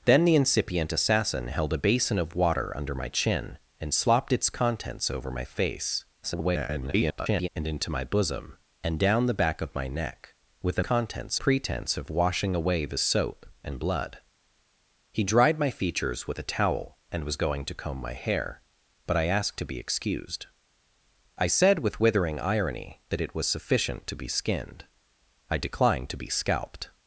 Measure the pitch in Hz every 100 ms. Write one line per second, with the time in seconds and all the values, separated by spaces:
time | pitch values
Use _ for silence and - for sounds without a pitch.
0 | - 139 170 156 135 - - 87 78 80
1 | - 107 107 67 60 - 78 78 98 123
2 | - 101 82 85 87 69 52 58 71 67
3 | 62 - - 85 57 55 _ _ 78 -
4 | - 117 - 123 - - 120 113 120 107
5 | - 65 65 64 64 - 90 53 - -
6 | - _ - 85 85 85 64 71 65 98
7 | 80 - 87 98 90 85 78 76 - 69
8 | 65 101 80 58 78 - _ _ 85 80
9 | 98 113 123 107 82 80 82 69 67 71
10 | 78 - - _ _ _ 92 - - 120
11 | 113 - - - - 135 - 60 - -
12 | 71 80 90 87 98 90 85 87 73 -
13 | - 107 65 - - - - 65 87 82
14 | - - _ _ _ _ _ _ _ _
15 | _ - 95 113 131 156 143 - 90 -
16 | 67 60 - 73 73 - 98 64 50 _
17 | _ 85 73 - 80 71 69 71 76 67
18 | 60 64 - 92 50 - _ _ _ _
19 | - 85 82 101 101 - 78 64 - -
20 | 110 69 50 - - _ _ _ _ _
21 | _ _ _ - 92 - 185 185 113 -
22 | 113 98 85 76 80 107 85 57 50 -
23 | _ 80 80 80 73 - - 127 - 60
24 | - 67 65 - - 87 - - - _
25 | _ _ _ _ _ 80 69 - 123 71
26 | 62 - - - - 76 - - - _